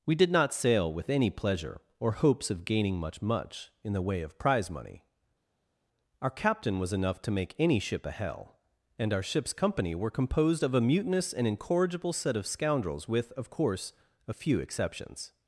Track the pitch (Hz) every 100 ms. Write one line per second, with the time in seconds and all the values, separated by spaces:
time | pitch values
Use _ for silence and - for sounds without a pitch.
0 | - 160 175 175 143 - 123 110 82 80
1 | - 139 110 - 104 92 76 - _ _
2 | 117 107 156 131 - 92 87 110 104 90
3 | 80 - 104 113 - - - _ 107 101
4 | 92 92 78 - 139 127 90 76 52 50
5 | _ _ _ _ _ _ _ _ _ _
6 | _ _ 131 - 214 220 - 95 92 98
7 | 95 92 - 98 92 - 165 117 - 92
8 | 73 69 95 55 50 _ _ _ _ -
9 | 110 101 95 156 - - 196 - 90 82
10 | 107 - 127 - 156 160 139 127 117 175
11 | 185 185 180 - 117 104 - 175 180 175
12 | 175 165 151 113 95 - 151 143 90 73
13 | 90 117 120 - - - 143 92 - _
14 | _ _ - - 160 104 65 - 87 -
15 | - - - _